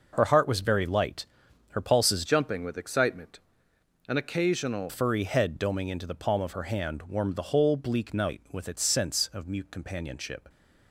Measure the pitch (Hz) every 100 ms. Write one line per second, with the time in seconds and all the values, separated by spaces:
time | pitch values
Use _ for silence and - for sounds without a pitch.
0 | _ - 117 151 147 104 98 104 87 101
1 | 76 - - _ _ _ _ 107 - 123
2 | 113 95 85 151 131 95 87 87 - 135
3 | 127 - - - _ _ _ _ _ _
4 | - 131 143 170 175 175 131 107 92 -
5 | 123 110 95 139 98 76 101 98 92 92
6 | 87 85 - 101 92 95 85 110 82 76
7 | 85 101 101 92 90 143 151 147 131 120
8 | 107 104 98 64 _ 98 90 87 - 131
9 | 87 - - 98 85 98 92 92 80 92
10 | 80 65 - - - _ _ _ _